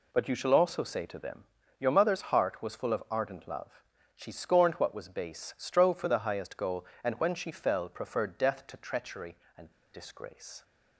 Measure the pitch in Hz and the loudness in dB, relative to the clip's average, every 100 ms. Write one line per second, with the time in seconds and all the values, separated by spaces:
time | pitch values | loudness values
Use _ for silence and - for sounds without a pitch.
0 | _ 127 117 123 131 139 170 - 120 - | _ -2 0 -2 4 4 4 -2 -4 -4
1 | 87 80 71 - _ _ _ _ 131 160 | -6 -8 -10 -10 _ _ _ _ 4 6
2 | 214 190 - 123 95 - 110 - 123 110 | 4 2 2 4 2 -2 -10 -4 -2 -2
3 | - 110 101 92 - 76 - - _ _ | -2 -4 -4 -8 -8 -8 -8 -20 _ _
4 | _ _ - - - 180 175 165 127 104 | _ _ -12 -12 4 6 6 2 -2 -2
5 | 90 95 87 - - - - 180 185 170 | -8 -6 -6 -8 -14 -12 -2 4 4 4
6 | 127 113 110 101 92 - 98 90 - - | 0 0 0 -4 -6 -6 -4 -4 -8 -6
7 | 120 113 170 175 170 - 127 98 87 - | -4 0 -2 -2 -8 -4 -2 -2 -4 -8
8 | 104 120 104 87 131 135 - - - 123 | -4 -2 -4 2 0 0 -16 -18 -8 -8
9 | - 101 85 - _ - 82 _ _ 87 | -6 -10 -12 -12 _ -20 -20 _ _ -18
10 | - - 55 - - - _ _ _ | -16 -12 -14 -12 -18 -18 _ _ _